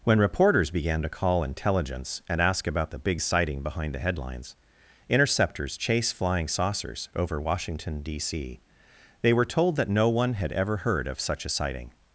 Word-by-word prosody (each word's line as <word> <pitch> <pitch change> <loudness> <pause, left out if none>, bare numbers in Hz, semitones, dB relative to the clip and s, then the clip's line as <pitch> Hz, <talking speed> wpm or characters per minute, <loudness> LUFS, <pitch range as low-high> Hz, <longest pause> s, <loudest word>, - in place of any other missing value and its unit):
When 110 -1 +6
reporters 105 - +5
began 80 -2 -1
to 80 - -3
call 90 -1 +1
intelligence 70 -3 -3
and 85 0 0
ask 90 0 +3
about 80 0 -1
the - - -10
big 90 -5 -2
sighting 80 -6 +1
behind 75 0 -5
the 70 - -7
headlines, 65 -1 -5 0.5
INTERCEPTORS 70 -1 +3
CHASE 115 +7 +1
FLYING 90 -3 -1
SAUCERS 95 +6 -2
OVER 85 -3 -2
WASHINGTON, 80 -1 -4
D 75 0 -7
C, 70 -7 -5 0.6
they 115 - +6
were 120 +1 +4
told 170 +1 +2
that 140 -8 0
no 110 +3 +4
one 120 +2 +1
had 100 -4 -3
ever 105 +3 -1
heard 90 - -1
of 65 - -6
such - - -3
a - - -5
sighting. 65 -5 -3
85 Hz, 180 wpm, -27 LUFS, 75-100 Hz, 0.6 s, When